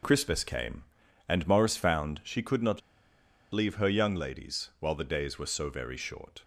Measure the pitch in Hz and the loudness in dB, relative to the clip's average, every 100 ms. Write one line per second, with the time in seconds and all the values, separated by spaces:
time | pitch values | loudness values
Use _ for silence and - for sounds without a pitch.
0 | - 143 - 76 - 62 58 - - _ | 4 2 4 -2 -2 -6 -6 -10 -16 _
1 | _ _ - 90 82 101 110 - 90 80 | _ _ -2 0 4 6 6 2 2 2
2 | 76 76 - - 110 131 113 - _ _ | 0 -6 -6 -6 -2 0 0 0 _ _
3 | _ _ _ _ _ 104 107 98 101 101 | _ _ _ _ _ 0 0 2 2 4
4 | 104 92 69 65 - - - _ 78 78 | 4 2 -4 -6 -8 -8 -8 _ -2 -2
5 | 71 76 71 - 71 - 73 67 62 64 | -2 -2 -2 -6 -6 -4 -4 -4 -8 -8
6 | - 62 - - | -10 -10 -16 -20